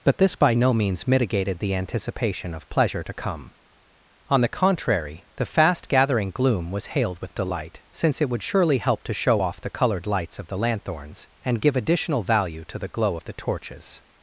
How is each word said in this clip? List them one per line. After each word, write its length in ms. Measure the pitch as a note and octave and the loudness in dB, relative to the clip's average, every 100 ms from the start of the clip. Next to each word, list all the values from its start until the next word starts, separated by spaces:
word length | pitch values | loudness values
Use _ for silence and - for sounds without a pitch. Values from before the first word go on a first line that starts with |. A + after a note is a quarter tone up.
But 140 | - - | 2 4
this 180 | F#3+ | 2
by 200 | - C3+ | 4 4
no 180 | A#2 B2+ | 6 4
means 340 | A#2 G2+ F#2 - | 4 2 0 2
mitigated 520 | C3 A2+ G2+ G2 F2 | 2 2 0 0 -2
the 160 | G2+ | 0
anticipation 800 | F#2+ F#2 A2+ - - A2+ - F2+ | 0 -2 -2 -4 -2 -4 -2 -6
of 140 | D#2+ - | -8 -4
pleasure 340 | - A#2 F2+ | 0 2 0
to 100 | - | -6
come. 400 | - G#2 D#2+ C2 _ _ _ _ _ _ _ - | -6 -6 -6 -12 _ _ _ _ _ _ _ 0
On 120 | C3+ | 2
the 60 | A#2+ | 2
contrary, 800 | - F#3+ F3 - F#2 D2+ D#2+ _ | 2 0 2 2 0 0 -12 _
the 100 | - | -6
fast 440 | C3 - D#3+ F3 - | -2 4 4 2 2
gathering 420 | C3 C3+ B2 G2 | 2 4 2 0
gloom 400 | - C3 G2+ E2+ | 0 2 2 -2
was 260 | G2+ - D3 | -4 -2 -2
hailed 220 | G#2+ F2 | -2 -4
with 160 | F2+ | -8
delight, 480 | - F#2 F2 D#2+ - _ | -4 -2 -4 -6 -16 _
since 300 | - D#3+ - | 0 0 2
it 80 | C3+ | 0
would 140 | A#2+ | -2
surely 340 | - G3 E3+ C3 | 0 2 2 2
help 260 | C3+ A2+ | 2 -2
to 80 | - | -2
show 300 | A2 - G#2+ | -2 2 2
off 200 | F#2 - | 2 -4
the 100 | - | -10
coloured 360 | - B2+ F#2+ F#2 | -2 0 0 -2
lights 320 | G2+ F2 - | -2 -2 -8
of 100 | F#2 | -6
the 100 | G2 | -2
lanthorns, 720 | A#2 A2 - D#2+ D2 G2 - _ | -2 -2 -4 -8 -8 -12 -12 _
and 180 | C3 A#2 | -2 2
give 140 | D3 B2+ | 2 2
additional 460 | A2 E3+ - C#3 | 0 0 0 -2
value 420 | F#2+ A2 F#2 D#2+ | 2 0 0 -6
to 140 | D#2+ G#2 | -10 -8
the 100 | F2+ | -6
glow 280 | - G#2+ | -2 -2
of 120 | E2 - | -2 -8
the 80 | |
torches. 680 | - - F2+ - C#2 - - _ _ | -8 -4 -4 -6 -12 -12 -12 _ _